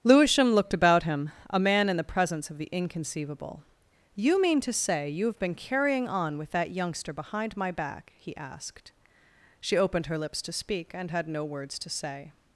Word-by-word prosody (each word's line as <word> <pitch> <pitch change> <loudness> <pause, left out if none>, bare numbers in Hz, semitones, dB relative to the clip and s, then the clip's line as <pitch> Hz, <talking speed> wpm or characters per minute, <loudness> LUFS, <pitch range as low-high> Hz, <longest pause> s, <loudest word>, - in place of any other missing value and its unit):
Lewisham 265 0 +8
looked 200 -1 +3
about 170 -3 +7
him 150 -2 -3 0.2
a 190 - +2
man 200 +1 +5
in 190 -3 +1
the 160 - -1
presence 170 -3 -1
of 155 - -13
the 155 0 -8
inconceivable. 155 -4 -6 0.5
"You 300 - +3
mean 335 -6 +4
to 250 -1 -4
say 170 -9 +1
you 170 +10 -2
have 230 - -3
been 185 -2 -2
carrying 265 - 0
on 165 -6 -2
with 155 -1 -9
that 170 -2 -1
youngster 175 -3 -5
behind 210 +8 -6
my 190 -2 -3
back?" 160 -5 -8
he - - -13
asked. - - -12 0.7
She - - 0
opened 180 -5 +1
her 160 0 -3
lips 155 -1 -4
to 170 - -9
speak 180 0 -5
and 180 -2 -8
had 170 -2 -2
no 150 -1 -5
words 140 -2 -8
to 170 - -9
say. 145 -1 -7
175 Hz, 195 wpm, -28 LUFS, 155-205 Hz, 0.7 s, Lewisham